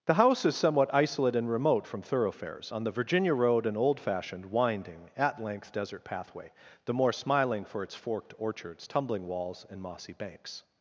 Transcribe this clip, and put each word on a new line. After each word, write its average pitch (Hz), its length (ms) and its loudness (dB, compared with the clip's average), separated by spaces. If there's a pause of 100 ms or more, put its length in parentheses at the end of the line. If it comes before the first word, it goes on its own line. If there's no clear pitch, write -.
The 160 80 6
house 240 300 6
is 151 100 6
somewhat 151 360 4
isolate 139 440 2
and 117 120 2
remote 117 380 2
from 101 160 -8
thoroughfares; 92 720 -2
on 110 140 -4
the 110 60 -2
Virginia 147 440 2
road, 120 320 4
an 104 100 0
old 127 220 2
fashioned, 92 460 -4
winding, 95 720 -2
at 127 260 0
length 104 300 -8
desert 101 320 -6
pathway, 92 480 -10 (320)
the 127 80 -2
more 127 180 4
smiling 127 540 0
for 101 180 -6
its - 120 -10
forked - 440 -6
orchards, 104 480 -8
tumbling 117 420 -2
walls, 90 440 -6
and 98 100 -12
mossy 90 320 -14
banks. - 520 -14 (160)